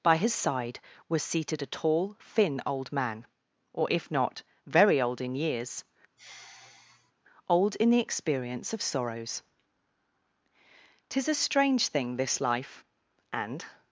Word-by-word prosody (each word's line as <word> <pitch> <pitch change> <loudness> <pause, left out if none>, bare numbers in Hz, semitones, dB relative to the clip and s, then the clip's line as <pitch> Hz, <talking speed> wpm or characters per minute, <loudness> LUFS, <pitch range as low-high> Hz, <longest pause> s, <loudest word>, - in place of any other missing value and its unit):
By 165 -1 +7
his 230 +7 +2
side 125 - -2 0.3
was 160 -3 0
seated 155 -2 -2
a 140 - -6
tall, 170 +6 0
thin 180 - +1
old 135 -2 -3
man, 120 -5 -3 0.5
or - - -1
if - - 0
not - - -1 0.2
very - - +6
old 125 0 -1
in 125 0 -4
years, 135 -5 -3 1.6
old 190 +4 +4
in 230 +2 +4
the 240 - +6
experience 130 - -2
of 225 - -3
sorrows. 115 -3 -3 1.7
'Tis 270 +2 -1
a 310 - +3
strange 275 -4 +4
thing, 125 -4 -2
this 130 0 0
life, 120 +2 -2 0.5
and - - -5
145 Hz, 130 wpm, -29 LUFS, 125-200 Hz, 1.7 s, By